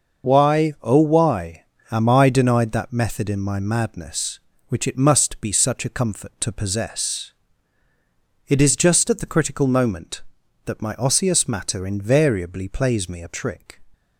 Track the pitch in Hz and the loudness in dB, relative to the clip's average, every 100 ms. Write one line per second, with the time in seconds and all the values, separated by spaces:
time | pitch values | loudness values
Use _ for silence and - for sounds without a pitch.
0 | _ _ 131 139 147 151 156 147 - 139 | _ _ 2 4 4 2 0 -4 2 4
1 | 151 160 165 107 82 82 _ _ _ 110 | 6 4 4 0 -6 -14 _ _ _ 0
2 | 113 131 135 131 123 120 113 113 - 120 | 4 6 6 4 2 2 0 -4 -4 -4
3 | 113 - 101 101 98 101 98 117 113 - | -4 -4 -4 -4 -4 -4 -2 -2 -4 -8
4 | 78 - - - _ _ _ 123 - 123 | -12 -8 -8 -10 _ _ _ -4 -4 2
5 | 139 135 - - 107 - - - 123 - | 4 4 0 -4 -4 0 -2 -2 -8 -4
6 | 117 - - _ - - 104 107 98 - | -4 -4 -14 _ -8 -6 -4 -4 -6 -6
7 | - - - _ _ _ _ _ _ _ | -6 -8 -12 _ _ _ _ _ _ _
8 | _ _ _ _ _ 139 143 - 175 165 | _ _ _ _ _ 4 4 4 4 4
9 | - - - 165 - - 135 127 123 90 | 0 -2 0 -2 -2 0 2 2 0 -2
10 | 80 - - _ _ _ - - 110 - | -10 -14 -16 _ _ _ -12 -8 -8 -2
11 | 131 - 190 170 - 101 - 98 92 101 | 0 2 2 0 0 -4 -6 -6 -6 -6
12 | 98 139 156 101 87 95 95 - 131 113 | 2 4 4 0 -4 -8 -8 -2 0 -2
13 | 87 85 85 - 127 - - - - _ | -4 -10 -12 -8 -8 -10 -20 -20 -20 _
14 | _ | _